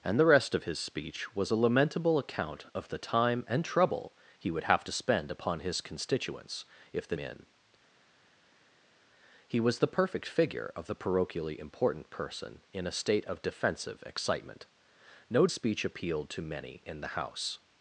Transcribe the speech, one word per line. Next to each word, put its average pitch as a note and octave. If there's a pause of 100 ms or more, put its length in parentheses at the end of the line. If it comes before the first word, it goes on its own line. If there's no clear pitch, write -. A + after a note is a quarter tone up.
And F#2+
the D#3+
rest D3+
of F2
his E2
speech -
was G2
a A2+
lamentable C#3+
account D#2
of -
the -
time A#2+
and C3
trouble - (220)
he -
would D#2+
have F#2
to -
spend F2
upon E2+
his E2+
constituents - (280)
if E2+
the E2+
in. C#2 (2000)
He A#2+
was A#2
the C#3
perfect -
figure B1
of E2+
the G#2
parochially F2
important D#2
person -
in F2+
a F2
state -
of F2+
defensive -
excitement. - (600)
No D3
speech -
appealed D#2+
to -
many C#2
in D#2
the -
House. - (220)